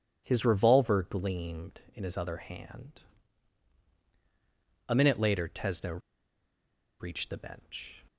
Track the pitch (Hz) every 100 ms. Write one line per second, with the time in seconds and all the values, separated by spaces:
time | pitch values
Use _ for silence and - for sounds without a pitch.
0 | _ _ - 123 123 101 113 131 123 101
1 | 92 98 98 90 85 82 85 - - -
2 | 92 92 87 82 - 90 98 113 131 -
3 | - _ _ _ _ _ _ _ _ _
4 | _ _ _ _ _ _ _ _ - 120
5 | 143 110 107 98 85 - 101 90 87 85
6 | _ _ _ _ _ _ _ _ _ _
7 | 90 - - - - - _ - - -
8 | -